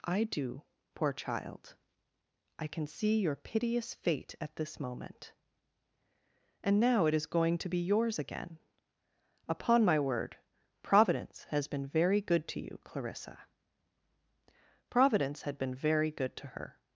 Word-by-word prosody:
I 185 +5 +1
do, 140 - -4 0.3
poor - - 0
child; - - -7 0.8
I 155 - -3
can 155 0 -4
see 215 +8 +1
your 165 -8 +1
piteous 235 - -2
fate 160 -6 -2
at 155 0 -7
this 155 0 -6
moment. 125 -4 -9 1.3
And 200 +1 +4
now 235 -6 +5
it 155 - +3
is 155 0 +1
going 165 +1 +2
to 180 - -4
be 180 - -1
yours 210 +4 +1
again. 160 +3 -7 0.9
Upon 235 -2 +4
my 160 -5 +5
word, 135 -5 -2 0.5
Providence 200 -3 +4
has 145 -1 -1
been 140 -2 -4
very 175 +8 +3
good 170 -5 +1
to - - -4
you, - - -9
Clarissa." - - -8 1.5
Providence 200 - +3
had 145 -1 -5
been 130 -2 -3
very 155 +3 +2
good 130 -4 -4
to - - -10
her. - - -11
160 Hz, 140 wpm, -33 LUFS, 150-205 Hz, 1.5 s, now